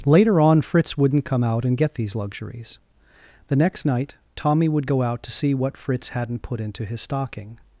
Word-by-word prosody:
Later 170 +4 +6
on 155 0 +7
Fritz 165 -1 0
wouldn't 140 0 +3
come 130 -6 0
out 115 0 -1
and 125 0 +1
get 155 +1 0
these 110 -6 -5
luxuries. 110 +2 -9 0.7
The 140 - +1
next 160 +5 +1
night 135 0 -1 0.2
Tommy 155 +2 +2
would 150 -3 -1
go 135 -3 +1
out 120 -1 -3
to - - -8
see 140 +3 +2
what 135 +1 -2
Fritz 130 -2 -3
hadn't 120 -1 -5
put 120 - -7
into 110 +1 -7
his 115 +1 -6
stocking. 115 -5 -6
130 Hz, 200 wpm, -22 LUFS, 120-150 Hz, 0.7 s, on